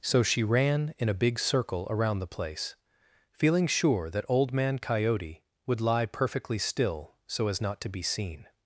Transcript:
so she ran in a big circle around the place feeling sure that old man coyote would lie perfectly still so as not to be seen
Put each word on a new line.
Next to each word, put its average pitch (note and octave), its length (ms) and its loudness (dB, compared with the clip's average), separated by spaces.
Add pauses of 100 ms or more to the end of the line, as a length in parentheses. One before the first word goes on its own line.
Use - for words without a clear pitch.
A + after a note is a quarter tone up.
so B2 220 4
she A#2 200 2
ran C#3+ 540 2
in A2+ 120 0
a G#2 40 2
big A#2 260 0
circle F#2+ 500 -2
around A2 300 0
the F#2 80 -4
place - 480 -8 (560)
feeling E3 360 2
sure G#2 420 2
that G2 180 -2
old B2+ 240 2
man C3+ 280 0
coyote G#2+ 640 -2 (240)
would B2 120 0
lie A2+ 260 2
perfectly A#2+ 520 -2
still F2+ 560 -2 (140)
so A2 200 -2
as G2 140 -2
not G2+ 200 -2
to G#2+ 80 -6
be F#2+ 120 -6
seen E2+ 460 -6 (180)